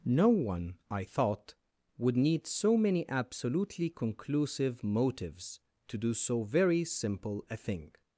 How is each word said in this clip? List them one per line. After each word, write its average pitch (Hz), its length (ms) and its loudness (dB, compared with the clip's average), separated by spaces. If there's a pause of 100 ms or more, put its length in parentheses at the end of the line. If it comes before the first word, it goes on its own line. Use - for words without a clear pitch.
No 147 260 4
one, 92 500 0 (120)
I 101 100 -2
thought, 107 520 -2 (420)
would 120 200 0
need 156 300 2
so 220 300 2
many 196 320 2
absolutely 143 800 -2
conclusive 135 920 -2
motives 104 760 -2 (300)
to 120 100 -6
do 117 160 0
so 117 300 -2
very 170 400 2
simple 104 680 -4
a 120 60 -6
thing. 85 400 -8 (200)